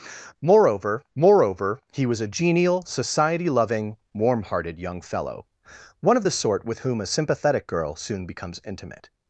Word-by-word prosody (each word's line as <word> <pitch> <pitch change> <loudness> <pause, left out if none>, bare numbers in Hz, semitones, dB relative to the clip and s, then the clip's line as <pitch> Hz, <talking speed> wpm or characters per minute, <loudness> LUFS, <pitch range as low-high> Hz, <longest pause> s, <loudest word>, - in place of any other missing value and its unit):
Moreover 115 - +4
moreover, 115 - +4
he 135 -2 -2
was 120 -2 -2
a 110 - -4
genial, 175 - +2
society 155 +4 0
loving, 110 -3 -1 0.2
warm 115 +1 0
hearted 85 -2 -5
young 90 0 -9
fellow; - - -8 0.5
one 210 +9 +5
of 225 - 0
the 185 - +1
sort 125 - -1
with 115 0 -6
whom 125 -3 -3
a 100 - -5
sympathetic 150 - 0
girl - - -5
soon 95 -3 -7
becomes 85 0 -12
intimate. - - -14
120 Hz, 155 wpm, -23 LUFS, 100-165 Hz, 0.5 s, one